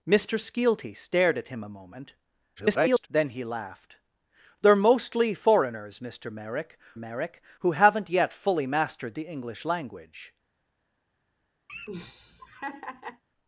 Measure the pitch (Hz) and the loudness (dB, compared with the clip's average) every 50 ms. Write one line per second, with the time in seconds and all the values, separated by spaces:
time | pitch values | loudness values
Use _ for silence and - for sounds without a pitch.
0 | _ 160 196 208 - - 226 214 - - - 240 240 240 214 - - 113 101 - | _ 4 2 2 4 0 -2 -4 -4 -4 -4 0 2 2 2 0 -4 -12 -10 -10
1 | - - - 180 185 175 147 123 110 - 131 113 104 104 101 98 95 87 - 127 | -8 -2 2 4 4 4 2 0 -6 -8 -10 -10 -10 -12 -14 -16 -18 -18 -18 -18
2 | 139 - _ _ _ _ _ _ _ _ _ - - - - - 156 247 254 233 | -18 -18 _ _ _ _ _ _ _ _ _ -2 -2 0 2 2 2 2 2 0
3 | - _ 131 151 156 135 110 127 123 113 117 113 104 95 92 - - _ - _ | -2 _ 0 0 0 0 -4 -8 -8 -6 -6 -8 -8 -10 -14 -18 -20 _ -20 _
4 | _ _ _ _ _ _ _ _ - - _ _ - 208 208 202 196 226 262 247 | _ _ _ _ _ _ _ _ -20 -20 _ _ 6 6 6 8 8 6 6 4
5 | - - - 233 240 226 190 - - 226 220 190 139 123 113 110 104 104 101 - | 2 -2 0 0 0 0 0 2 4 6 6 6 4 2 -2 -8 -12 -12 -12 -10
6 | 123 123 - - - 120 107 107 107 110 117 143 160 _ - _ _ - - 113 | -10 -10 -10 -8 -10 -10 -10 -10 -10 -6 -6 -6 -6 _ -16 _ _ -20 -16 -14
7 | 113 113 117 123 151 175 _ _ _ - - _ - 180 156 143 202 208 208 220 | -12 -8 -6 -6 -6 -6 _ _ _ -20 -16 _ -2 0 4 6 6 6 6 4
8 | 196 165 165 180 160 139 - - - 202 185 160 135 131 143 156 156 135 - - | -4 0 2 2 2 2 -2 -4 -2 0 0 0 0 0 0 0 0 0 -4 -6
9 | - 117 110 147 156 170 165 139 120 117 107 - - 160 170 175 151 110 101 87 | -6 -10 -8 -10 -10 -10 -10 -10 -10 -10 -10 -8 -4 -4 -4 -4 -4 -10 -14 -16
10 | 80 78 - - - - _ _ _ _ _ _ _ _ _ _ _ _ _ _ | -18 _ -18 -20 -20 -20 _ _ _ _ _ _ _ _ _ _ _ _ _ _
11 | _ _ _ _ _ _ _ _ _ _ _ _ _ _ - - - 214 190 170 | _ _ _ _ _ _ _ _ _ _ _ _ _ _ -20 -18 -14 -12 -12 -12
12 | - - - - - - - _ - _ - - 277 277 277 294 - 403 - - | -12 -14 -18 -20 -20 -20 -20 _ -20 _ -18 -14 -14 -14 -12 -12 -16 -16 -16 -14
13 | - - 247 _ _ _ _ _ _ | -16 -18 -18 _ _ _ _ _ _